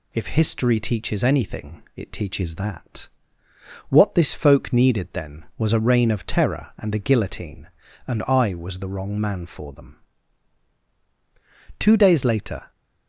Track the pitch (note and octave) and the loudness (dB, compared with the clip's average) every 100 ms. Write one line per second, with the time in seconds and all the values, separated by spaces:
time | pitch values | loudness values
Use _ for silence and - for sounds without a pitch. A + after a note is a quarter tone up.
0 | _ A#2 - D#3 D#3+ - B2 A2 - A#2 | _ -6 0 2 2 0 0 0 0 -2
1 | - G#2 B2 C#3 - - - E2 - - | -2 0 2 0 -2 -6 -10 -16 -16 -14
2 | - - G2 - E2+ E2 G2+ E2+ _ - | -12 -6 -6 -4 -4 -4 -6 -8 _ -18
3 | - _ _ _ _ _ - - - C#3 | -18 _ _ _ _ _ -20 -20 2 4
4 | G#3 - D#3 - D3 C#3+ - A#2+ C3 G#2+ | 6 4 0 2 4 4 2 2 2 0
5 | F2 F#2 D2+ D2+ - - A2 A2 A2+ B2 | -4 -8 -10 -14 -18 -4 0 2 2 2
6 | A#2 G#2 - - C3 D#2 - - G#2+ G#2 | 2 0 0 0 0 -2 -10 -10 -6 -4
7 | - C3 G2 - D#2+ D2 D2 _ _ - | 2 2 2 -4 -8 -12 -20 _ _ -16
8 | - A#2 - C3 A2+ F2 E2+ F#2 F#2+ F#2+ | -6 -4 0 2 2 -2 -8 -8 -6 -6
9 | G2 G#2 G#2 F#2+ E2+ - D2 C#2+ C#2+ - | -4 -2 -2 -4 -8 -10 -12 -12 -18 -20
10 | _ _ _ _ _ _ _ _ _ _ | _ _ _ _ _ _ _ _ _ _
11 | _ _ _ _ _ _ - - - A3 | _ _ _ _ _ _ -20 -2 2 6
12 | G3 E3 B2 A2 - C2+ - _ _ _ | 6 6 2 -2 -4 -12 -12 _ _ _